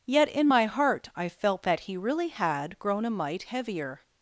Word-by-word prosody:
yet 295 +4 +5
in 295 0 +3
my 250 -5 +7
heart 265 +3 +1
I 175 0 -3
felt 190 +2 -1
that 175 -3 +1
he 190 -2 -8
really 285 - -1
had 160 - -2
grown 205 +2 -1
a - - -1
mite 170 -4 -4
heavier. 175 - -6
205 Hz, 200 wpm, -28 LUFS, 175-255 Hz, -, my